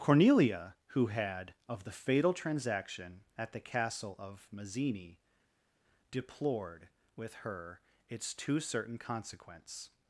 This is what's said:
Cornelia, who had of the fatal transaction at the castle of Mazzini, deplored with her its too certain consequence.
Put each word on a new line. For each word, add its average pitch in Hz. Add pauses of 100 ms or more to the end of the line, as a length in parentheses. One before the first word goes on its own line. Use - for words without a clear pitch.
Cornelia, 143 (140)
who 127
had 98 (160)
of 107
the 107
fatal 143
transaction 107 (180)
at 113
the 113
castle 113
of 101
Mazzini, 101 (920)
deplored 110 (260)
with 113 (100)
her 90 (280)
its -
too 143
certain 117
consequence. - (180)